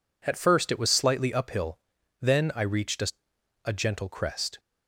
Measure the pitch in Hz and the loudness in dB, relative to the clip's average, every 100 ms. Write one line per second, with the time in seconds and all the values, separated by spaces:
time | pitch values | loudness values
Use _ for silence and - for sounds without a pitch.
0 | _ _ - 139 175 170 - 117 113 - | _ _ -6 0 4 4 2 0 2 4
1 | 131 131 127 123 - 107 80 - _ _ | 2 2 0 -2 -2 -4 -4 -8 _ _
2 | _ _ 123 139 156 117 104 104 104 - | _ _ 2 2 2 0 0 0 -2 -4
3 | 101 _ _ _ _ _ - 101 110 101 | -4 _ _ _ _ _ -6 -2 -2 -2
4 | 98 - 80 - - - _ _ | -8 -4 -6 -4 -8 -8 _ _